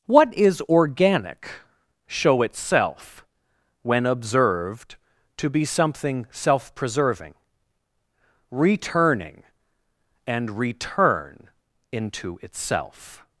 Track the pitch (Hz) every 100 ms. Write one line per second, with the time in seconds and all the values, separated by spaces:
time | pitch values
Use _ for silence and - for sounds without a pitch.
0 | - 269 302 - 202 175 147 165 156 131
1 | 190 180 90 - - - _ _ _ _
2 | _ - 160 131 117 - - 156 92 71
3 | - - _ _ _ _ _ _ 120 120
4 | 123 127 113 127 120 90 90 117 - -
5 | _ _ _ - 151 151 151 - 160 -
6 | 143 127 117 - 160 139 - - 127 117
7 | 135 104 78 - _ _ _ _ _ _
8 | _ _ _ _ _ 127 170 208 - 170
9 | 165 120 78 - _ _ _ _ _ _
10 | _ _ - 120 117 104 123 113 - -
11 | 180 87 71 - - _ _ _ _ 117
12 | 107 - 95 87 90 - - 95 69 -
13 | - - _ _